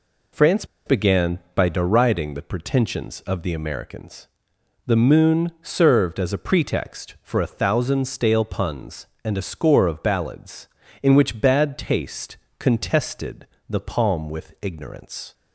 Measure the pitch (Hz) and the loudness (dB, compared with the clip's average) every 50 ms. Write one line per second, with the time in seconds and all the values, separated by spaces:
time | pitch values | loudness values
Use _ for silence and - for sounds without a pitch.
0 | _ _ _ _ _ _ _ - 147 160 190 214 - - _ _ _ - - 101 | _ _ _ _ _ _ _ 4 4 4 4 0 -4 -10 _ _ _ 0 0 2
1 | 104 98 95 92 87 87 87 87 _ _ _ - 92 90 80 90 90 90 104 117 | 4 2 4 4 2 0 -2 -4 _ _ _ 0 0 2 2 0 0 2 4 4
2 | 127 123 104 85 76 73 71 69 - _ - 87 - - - 131 117 - - 82 | 4 2 2 0 -2 -4 -6 -10 -8 _ -10 -8 -6 -2 0 0 0 0 -2 -8
3 | - 57 - - _ - 95 87 80 90 85 78 78 78 73 60 57 _ - - | -8 -8 -14 -12 _ -6 -6 -4 -2 -4 -4 -4 -4 -6 -6 -6 -8 _ -12 -14
4 | - - - - - _ _ _ _ _ _ _ _ _ _ _ _ 123 117 113 | -14 -16 -20 -20 -20 _ _ _ _ _ _ _ _ _ _ _ _ 0 2 4
5 | 117 131 151 160 160 160 160 160 170 170 - _ _ - - - 175 156 127 113 | 6 6 6 6 6 4 2 2 0 -4 -6 _ _ -14 0 2 4 4 6 4
6 | 95 85 85 - 92 90 101 95 _ - 196 180 147 - - 87 - - - - | 2 0 -2 -4 -4 -4 -4 -6 _ 0 0 0 2 0 -2 -4 -4 -6 -14 -18
7 | - - - _ _ - - 104 87 - - _ 110 98 104 120 123 127 139 135 | -18 -20 -20 _ _ -4 -2 -2 -2 -2 -4 _ -2 0 0 0 0 0 -2 -2
8 | 135 127 - - - 110 110 110 110 - - - 95 82 73 67 53 - - - | -2 -4 -4 -2 0 2 2 2 0 -2 -4 -4 -4 -4 -4 -8 -12 -14 -16 -18
9 | - _ _ _ _ 110 104 98 90 - - _ - 160 151 123 98 85 78 73 | -20 _ _ _ _ -4 -4 -4 -6 -8 -8 _ 2 4 4 6 4 2 0 0
10 | - 107 98 92 82 65 50 50 50 - - - - _ _ _ _ - - - | -2 -2 -2 0 -4 -6 -10 -12 -18 -20 -20 -20 -20 _ _ _ _ -20 -16 -2
11 | - 139 135 143 139 - - 107 117 131 127 143 151 147 135 - - - 139 87 | 2 4 4 4 4 2 -2 0 0 2 2 2 0 -2 -4 -12 -4 -2 -2 -2
12 | 69 - - - - - - - _ _ _ _ - 131 120 113 - - - 151 | -2 -6 -10 -14 -14 -14 -16 -20 _ _ _ _ 0 0 0 0 0 -2 -2 -2
13 | - - - - - 64 57 - - _ _ _ _ - 107 95 - - - - | -2 -4 -10 -10 -10 -10 -10 -12 -20 _ _ _ _ -6 -6 -6 -6 -4 -2 0
14 | 113 104 92 80 78 78 78 80 - - - _ 104 98 85 73 73 58 50 - | 0 0 0 -2 -4 -6 -8 -8 -10 -12 -16 _ -8 -8 -8 -8 -12 -12 -12 -14
15 | - _ - - - - _ _ _ _ | -16 _ -16 -16 -16 -18 _ _ _ _